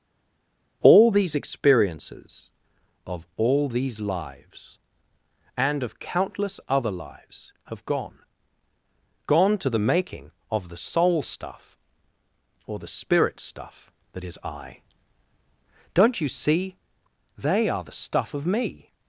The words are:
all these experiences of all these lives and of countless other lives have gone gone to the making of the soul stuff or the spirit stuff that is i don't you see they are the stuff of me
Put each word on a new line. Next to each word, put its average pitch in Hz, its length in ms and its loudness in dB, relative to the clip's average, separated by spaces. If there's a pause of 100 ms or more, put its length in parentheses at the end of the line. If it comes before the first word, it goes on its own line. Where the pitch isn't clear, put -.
(800)
all 202 300 10
these 185 240 2
experiences 101 1120 0 (560)
of 90 300 -8
all 135 320 2
these 120 320 -4
lives 80 760 -6 (800)
and 135 280 0
of - 160 -10
countless - 580 -4 (100)
other 131 220 0
lives 78 640 -12 (160)
have - 180 -10
gone 131 280 -4 (1120)
gone 190 280 4
to 190 140 -4
the 113 80 0
making 107 540 -2 (200)
of 92 200 -4
the 85 60 -12
soul 170 460 0
stuff - 540 -12 (920)
or 107 120 -6
the 90 100 -10
spirit 160 500 0
stuff - 540 -14 (220)
that 90 100 -8
is 87 180 -10
i 71 360 -10 (1160)
don't 233 260 4
you 147 80 0
see 175 500 -2 (600)
they 180 300 0
are 98 160 -2
the - 80 -14
stuff - 400 -4
of 143 140 -6
me 196 440 -4 (180)